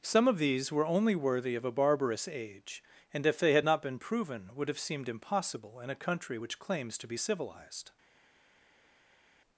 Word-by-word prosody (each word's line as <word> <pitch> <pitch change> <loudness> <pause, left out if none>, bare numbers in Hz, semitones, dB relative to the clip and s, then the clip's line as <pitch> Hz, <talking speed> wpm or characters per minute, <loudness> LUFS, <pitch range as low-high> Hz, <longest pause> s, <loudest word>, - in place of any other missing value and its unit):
Some 225 +3 +5
of 255 -9 +5
these 135 -2 +2
were 150 0 +3
only 195 +7 +4
worthy 130 -6 0
of 120 - -3
a 130 - -1
barbarous 140 -4 +2
age, 100 -3 -10 0.3
and 150 -1 -3
if 155 - +5
they 160 -4 +5
had 150 0 +7
not 155 0 +4
been 135 -3 -6
proven 125 - -4
would 145 +1 -4
have 150 - -2
seemed 135 -6 -4
impossible 125 - -4
in 120 +3 -9
a 135 - -4
country 175 -8 -4
which 115 +1 -7
claims 135 - -4
to 125 - -11
be 115 0 -6
civilized. 215 - -4
140 Hz, 180 wpm, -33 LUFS, 120-165 Hz, 0.3 s, had